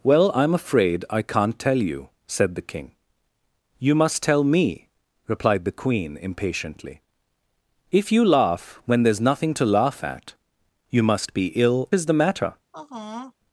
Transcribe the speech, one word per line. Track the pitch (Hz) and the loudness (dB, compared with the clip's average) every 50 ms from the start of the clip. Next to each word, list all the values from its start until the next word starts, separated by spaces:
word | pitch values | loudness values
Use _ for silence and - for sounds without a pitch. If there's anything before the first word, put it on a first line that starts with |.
| _ | _
'Well, | 127 143 160 185 202 - | 4 4 4 4 2 2
I'm | 123 139 151 175 | 0 0 0 0
afraid | 165 - - - 123 98 90 85 85 - - | -2 -4 0 0 2 2 2 -2 -4 -6 -4
I | 107 110 | -4 -4
can't | 107 - - 113 101 110 117 _ | -4 -2 0 0 0 0 -2 _
tell | - 143 131 | -2 -2 0
you,' | 131 107 85 71 67 69 - _ _ _ | 0 -2 -2 -4 -8 -12 -16 _ _ _
said | - - - 101 92 90 | -12 0 0 0 0 0
the | 85 | -8
king. | - - - 82 69 65 _ _ _ _ _ _ _ _ _ _ _ _ _ _ _ _ _ | -12 -10 -12 -12 -14 -14 _ _ _ _ _ _ _ _ _ _ _ _ _ _ _ _ _
'You | _ 127 139 151 | _ 0 2 4
must | 156 156 160 - - - | 4 2 2 0 -2 0
tell | - 147 147 143 | 0 2 2 2
me,' | 139 151 180 175 107 82 - _ _ _ _ _ _ _ _ _ | 2 2 2 0 0 -4 -8 _ _ _ _ _ _ _ _ _
replied | - 110 - - 113 104 95 87 | -6 -6 0 2 2 2 2 -2
the | 98 | -6
queen | - - - 135 123 107 85 76 76 | -8 -4 -4 -2 -2 -2 -4 -8 -10
impatiently. | 78 85 98 92 - 104 92 82 - - 78 76 - - - - _ _ _ _ _ _ _ _ _ _ _ _ _ _ _ _ _ _ _ | -10 -10 -10 -8 -4 -6 -4 -4 -6 -10 -10 -14 -14 -16 -18 -18 _ _ _ _ _ _ _ _ _ _ _ _ _ _ _ _ _ _ _
'If | - 196 202 - | 0 0 2 2
you | 220 226 240 | 2 4 6
laugh | 196 151 135 113 90 85 87 - - - - _ | 6 4 4 4 2 -2 -4 -8 -18 -20 -12 _
when | - 120 120 117 | 0 2 4 4
there's | 117 107 101 | 2 2 2
nothing | 113 127 143 - 165 160 151 | 0 0 0 0 -2 -4 -2
to | - 135 | 0 0
laugh | 107 101 101 120 139 - - - | 2 4 2 2 0 -2 -6 -10
at | 71 64 - _ - _ _ _ _ _ _ _ _ _ _ _ _ | -10 -10 -12 _ -20 _ _ _ _ _ _ _ _ _ _ _ _
you | - 120 110 | 0 2 2
must | 110 107 98 - - _ | 2 0 0 -4 -6 _
be | - 92 87 - | -4 -4 -2 0
ill | 117 120 120 123 131 127 _ | 0 2 2 2 0 -2 _
is | - 190 160 | -2 -2 0
the | 156 | 0
matter?' | 160 151 151 185 190 - - 85 - _ _ _ - - 311 294 262 226 214 214 220 233 262 262 _ _ _ _ | 0 2 2 0 0 -2 -6 -6 -6 _ _ _ -20 -20 -18 _ -16 -14 -14 -12 -12 -14 -14 -16 _ _ _ _